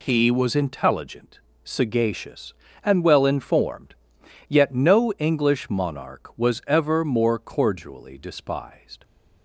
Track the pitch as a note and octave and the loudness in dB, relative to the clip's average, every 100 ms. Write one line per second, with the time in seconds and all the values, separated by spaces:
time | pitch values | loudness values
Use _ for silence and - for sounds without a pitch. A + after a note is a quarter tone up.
0 | - A#2+ A#2 B2 B2+ D3 C#3+ - F3+ F#2 | 0 2 2 2 0 0 -2 0 0 0
1 | C#2+ - - - _ _ - - A#2 A#2+ | -6 -16 -20 -20 _ _ -12 -4 0 0
2 | A2+ F#2+ - - - _ - - G#3 F#3+ | -2 -4 -12 -16 -20 _ -20 -6 0 2
3 | E3 D3 C#3 C#3 - D#3+ E2 A#1+ - - | 6 4 4 0 0 0 0 -6 -18 -20
4 | _ _ - - _ C#3+ C#3 B2+ D3 G#3+ | _ _ -20 -20 _ 2 4 2 4 4
5 | A#3+ - D3+ D#3 D3 C#3 - F#2+ F2+ C#2+ | 2 -2 -2 0 0 0 -2 -4 -2 -6
6 | C2 C2+ - - A#2+ A#2 - D#3 D3+ D#3+ | -14 -16 -20 -2 -2 -2 0 0 0 -2
7 | D#3+ A#2+ A2+ A#2 - - A#2+ F#2 D2+ B1+ | 0 2 2 0 -4 0 0 0 -10 -16
8 | B1+ C#2 F2 - - D#2 A#1+ - _ - | -16 -14 -14 -12 -8 -8 -10 -20 _ -20
9 | _ _ _ _ | _ _ _ _